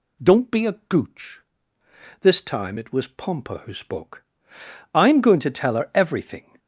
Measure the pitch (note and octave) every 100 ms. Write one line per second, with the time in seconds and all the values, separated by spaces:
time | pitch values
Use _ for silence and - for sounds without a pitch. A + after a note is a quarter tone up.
0 | _ _ C#3 G#3+ B3+ A3+ A3 - _ F3
1 | G#2+ - - - _ _ _ _ _ _
2 | - _ F#3+ - - A#2 F#2 G#2+ A2+ C3
3 | B2 - - E3 - F#2 - G2 - F2+
4 | - - _ _ _ - - - _ D#3
5 | G#3 D4+ A#3 F3 C#3 - C3 A2+ - -
6 | E3+ B2+ - - _ _